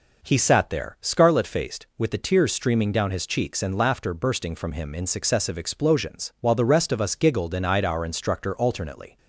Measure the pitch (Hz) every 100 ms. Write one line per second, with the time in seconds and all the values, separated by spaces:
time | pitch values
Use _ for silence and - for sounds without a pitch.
0 | _ _ - 135 - 120 - 78 - -
1 | - - 165 147 101 90 65 - - -
2 | 113 107 - 190 143 - 127 117 104 107
3 | 101 92 - - 92 - 98 95 120 127
4 | 98 85 131 - 85 87 87 76 76 78
5 | 92 104 - 113 - 85 - - 151 151
6 | - - - _ 120 113 117 156 - 117
7 | 101 - 160 113 85 90 92 98 92 82
8 | 82 82 - 90 98 - 123 - 76 64
9 | 50 _